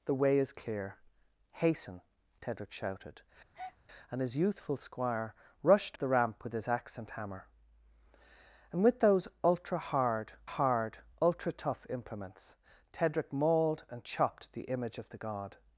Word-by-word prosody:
"The 140 - +1
way 140 +1 +5
is 135 -2 0
clear! 100 -4 -7 0.5
Hasten!" 150 - 0 0.4
Tedric - - -7
shouted, 95 0 -7 0.9
and 125 +2 -4
his 130 +1 -1
youthful 170 -5 0
squire 115 -4 -3 0.3
rushed 195 +5 +6
the 135 - -2
ramp 120 -4 +3
with 120 -1 -8
his 115 +1 -3
axe 120 +1 -1
and 110 -2 -10
hammer. 100 -3 -9 1.2
And 180 +4 +1
with 245 +1 +7
those 200 -5 +6 0.2
ultra 175 0 +3
hard 120 -8 0
hard, 125 -7 +1 0.2
ultra 170 0 +3
tough 140 -4 -4
implements 110 -6 -8 0.4
Tedric 160 -3 0
mauled 155 +2 +3
and 120 -1 -11
chopped - - 0
the - - -8
image 125 -3 -4
of 115 - -10
the - - -13
god. 100 -3 -7
130 Hz, 140 wpm, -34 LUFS, 110-160 Hz, 1.2 s, with